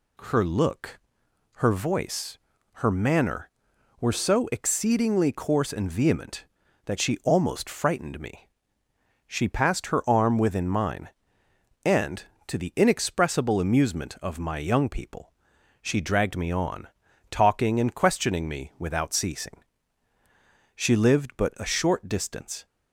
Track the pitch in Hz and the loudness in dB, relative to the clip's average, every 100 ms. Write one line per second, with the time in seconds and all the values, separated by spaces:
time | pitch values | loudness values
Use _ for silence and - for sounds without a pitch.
0 | _ - - 120 87 90 156 - - - | _ -20 -2 0 2 0 0 -2 -16 -18
1 | _ _ _ _ _ - 123 95 131 185 | _ _ _ _ _ 0 0 0 -2 -4
2 | - - - - _ _ _ - 117 92 | -4 -8 -10 -16 _ _ _ -2 0 2
3 | 117 160 110 62 - _ _ _ _ _ | 2 2 0 -2 -10 _ _ _ _ _
4 | 120 - - 214 247 123 - - 214 233 | -2 0 2 2 2 -4 -4 -2 0 2
5 | 226 202 156 - - 147 147 - 95 82 | 2 2 2 0 0 0 0 -4 -4 2
6 | 151 80 - - - _ _ _ - 98 | 2 2 -4 -16 -18 _ _ _ -8 -4
7 | - 117 - 175 160 - - - 147 165 | -2 0 2 4 2 -4 -10 -2 -2 -2
8 | 73 76 - - _ _ _ _ _ _ | -8 -10 -12 -14 _ _ _ _ _ _
9 | _ _ _ - 117 - 139 185 - 147 | _ _ _ -2 -2 2 0 0 -2 -2
10 | - 113 113 113 110 92 90 104 98 55 | 2 4 4 4 2 0 0 0 -2 -6
11 | - _ _ _ _ _ _ _ 170 170 | -14 _ _ _ _ _ _ _ 0 0
12 | 78 87 - _ - 101 87 - 226 190 | 0 -8 -12 _ -8 -6 -4 2 2 2
13 | - - 175 - 117 104 90 123 135 80 | -4 0 0 2 2 2 4 4 2 -2
14 | 69 - 87 80 82 78 76 - 139 - | -8 -8 -8 -6 -6 -4 0 0 0 -4
15 | - - - _ _ _ _ _ - 107 | -10 -16 -18 _ _ _ _ _ -4 -4
16 | 80 101 104 90 85 90 87 - - _ | 0 2 2 0 0 0 -2 -6 -16 _
17 | _ _ _ - 104 - 113 117 120 - | _ _ _ 4 4 4 0 2 0 2
18 | 185 - 127 87 80 71 67 _ 85 80 | 0 2 -2 -2 -4 -8 -10 _ -4 -4
19 | 80 - 95 71 - - _ _ _ _ | -2 -4 -4 -6 -12 -16 _ _ _ _
20 | _ _ _ _ _ _ _ - - 113 | _ _ _ _ _ _ _ -6 2 6
21 | 113 143 135 - 95 - 101 - 165 180 | 6 4 0 -2 -2 -2 -4 0 2 0
22 | - 104 - - - - - _ _ | -2 -4 -4 -10 -12 -14 -14 _ _